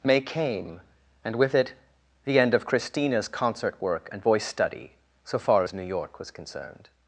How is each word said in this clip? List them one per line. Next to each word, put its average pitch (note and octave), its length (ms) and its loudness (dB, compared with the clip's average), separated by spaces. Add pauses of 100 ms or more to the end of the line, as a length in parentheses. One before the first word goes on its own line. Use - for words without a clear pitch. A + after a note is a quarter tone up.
May C3+ 160 4
came G#2 640 -6 (420)
and A2 120 -6
with C3 180 2
it C3 200 2 (520)
the C3+ 140 4
end B2 160 6
of A2 100 2
Christina's B2 640 0
concert - 520 -2
work F2 340 -4
and G2 120 -12
voice G#2+ 220 4
study - 480 -4 (320)
so B2+ 140 -6
far G2+ 260 4
as F2+ 100 -2
New F#2 140 -8
York F2+ 320 -6
was - 140 -14
concerned. - 580 -16 (180)